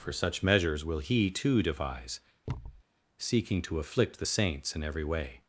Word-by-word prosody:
For -, -, -7 dB
such -, -, -1 dB
measures 85 Hz, -6 st, +4 dB
will 80 Hz, 0 st, -3 dB
he, 95 Hz, +7 st, +2 dB
too, 120 Hz, +5 st, +3 dB
devise, 65 Hz, -9 st, -3 dB, 1.0 s
seeking 105 Hz, -6 st, 0 dB
to 80 Hz, -1 st, -4 dB
afflict 75 Hz, -, 0 dB
the -, -, -6 dB
saints 85 Hz, -10 st, +1 dB
in 80 Hz, -3 st, -5 dB
every 75 Hz, +1 st, -4 dB
way. 75 Hz, -6 st, -4 dB
80 Hz, 165 wpm, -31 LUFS, 75-100 Hz, 1.0 s, measures